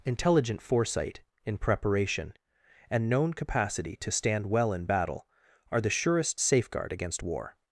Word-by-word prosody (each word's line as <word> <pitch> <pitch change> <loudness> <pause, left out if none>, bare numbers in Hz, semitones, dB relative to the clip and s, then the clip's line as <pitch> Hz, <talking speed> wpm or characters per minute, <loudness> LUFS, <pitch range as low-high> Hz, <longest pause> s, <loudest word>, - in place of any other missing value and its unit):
Intelligent 130 -3 +3
foresight 120 -4 -1 0.2
in 110 -2 -3
preparation 100 -2 0 0.6
and 115 -1 +1
known 150 +7 +3
capacity 155 -2 -2
to - - -5
stand 105 -3 +1
well 115 0 +2
in 85 -1 -6
battle 100 +2 -1 0.4
are 120 - +2
the 110 - 0
surest 165 +8 +2
safeguard 125 -5 +2
against 85 -1 -4
war. - - -6
115 Hz, 140 wpm, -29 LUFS, 105-130 Hz, 0.6 s, Intelligent